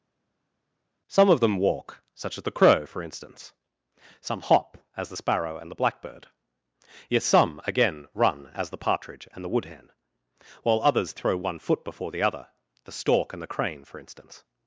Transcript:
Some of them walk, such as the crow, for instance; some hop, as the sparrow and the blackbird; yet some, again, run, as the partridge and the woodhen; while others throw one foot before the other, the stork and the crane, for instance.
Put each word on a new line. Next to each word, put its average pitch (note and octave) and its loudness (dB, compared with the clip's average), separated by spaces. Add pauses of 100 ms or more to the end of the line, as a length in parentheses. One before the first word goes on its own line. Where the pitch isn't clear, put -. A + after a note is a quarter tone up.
(1080)
Some G3 6
of D3 6
them G#2+ 4
walk, F2+ -2 (120)
such - -10
as F#2 -14
the A#2+ -2
crow, F#2+ 6
for F2+ -8
instance; - -14 (680)
some G#2 -6
hop, - 2 (180)
as F#2+ -6
the F#2+ -10
sparrow F2+ -2
and E2 -14
the F2 -12
blackbird; E2 -4 (840)
yet A#2 2
some, F#2 2
again, F#2+ 0
run, D2+ 0
as F#2 -6
the - -10
partridge - -4
and F#2 -10
the F2+ -6
woodhen; E2+ -4 (720)
while A2 2
others A#2 2
throw G#2 -2
one F2+ -6
foot - -2
before E2+ -8
the E2+ -4
other, D#2 -2 (380)
the - -16
stork - 0
and F2 -10
the E2 -10
crane, E2 -6
for D2+ -18
instance. - -20 (240)